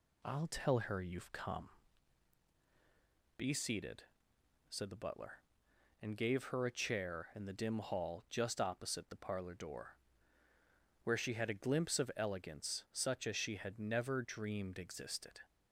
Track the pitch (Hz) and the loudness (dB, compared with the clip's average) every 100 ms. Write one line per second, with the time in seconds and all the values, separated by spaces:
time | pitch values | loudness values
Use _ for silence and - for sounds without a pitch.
0 | _ _ - 135 165 - - 123 - 98 | _ _ -4 -2 -2 2 6 6 6 0
1 | 90 87 - - - 87 82 - _ _ | 0 -4 -6 -6 -2 -2 -4 -18 _ _
2 | _ _ _ _ _ _ _ _ _ _ | _ _ _ _ _ _ _ _ _ _
3 | _ _ _ - 127 147 - 104 69 - | _ _ _ -2 2 2 2 0 0 -8
4 | - _ _ _ _ _ _ - 101 98 | -14 _ _ _ _ _ _ -6 -6 -4
5 | - - 53 - _ _ _ _ _ _ | -4 -4 -8 -10 _ _ _ _ _ _
6 | 107 104 117 131 - 127 123 - - 110 | -6 2 4 4 2 0 0 0 0 2
7 | 92 82 - 107 98 95 110 110 104 95 | 0 -4 -6 -6 -6 -2 0 0 0 0
8 | 82 85 - - 117 - 98 90 95 - | 0 -4 -4 0 0 2 0 0 -4 -4
9 | - - - 95 90 87 82 65 - - | -6 -10 -4 -2 -2 -6 -6 -6 -8 -14
10 | _ _ _ _ _ _ _ _ _ _ | _ _ _ _ _ _ _ _ _ _
11 | - 117 - 113 110 101 123 147 170 - | 2 4 2 0 0 0 4 4 4 2
12 | 127 - 107 95 90 73 - - - - | 2 2 0 0 -6 -6 -4 -4 -6 -2
13 | 135 127 117 - - 104 98 107 107 117 | 0 0 0 0 0 -2 -4 -4 2 2
14 | 123 131 123 - 107 104 95 92 90 - | 4 0 0 -2 0 0 0 -4 -6 -8
15 | 65 - - - - _ _ | -6 -6 -6 -16 -20 _ _